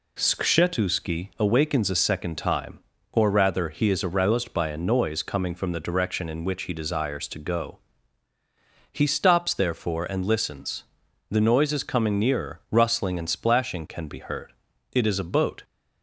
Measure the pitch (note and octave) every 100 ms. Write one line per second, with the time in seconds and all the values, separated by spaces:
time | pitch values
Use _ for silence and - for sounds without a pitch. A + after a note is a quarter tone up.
0 | _ - - - - - F3 - G2 -
1 | - E2 G2 _ G#2 A#2+ D3+ C3 G2 F#2
2 | - F#2+ F2+ D#2+ F#2 D2+ - - _ _
3 | _ - G#2 G2+ F#2+ F#2 E2 - G#2+ F#2
4 | F2+ F#2+ F#2+ A#2+ - - D#2+ D2+ F2+ B2+
5 | F2 D2+ - G2 F2+ E2+ F#2 E2+ D#2 F2+
6 | F2+ - E2 D#2+ E2+ F2+ - D#2+ D#2 E2
7 | D2+ D2 - D#2 D#2 F2 D2 - _ _
8 | _ _ _ _ _ _ _ _ _ -
9 | D3 - F#3+ F3 F3 - F2+ E2 F2+ E2
10 | E2+ F#2+ F#2 A2+ - C#2+ - - _ _
11 | _ _ _ G#2+ A2 B2 D3 D3 - B2+
12 | G#2+ G2+ A2+ B2 C#2+ D2 _ A2 A#2 -
13 | F#2+ F2+ D#2+ - A#2 A#2+ - F2 D#2+ -
14 | D#2 C2 - C#2+ - _ _ _ _ B2+
15 | G#2+ G2 F2 D3 A#2+ - - _ _ _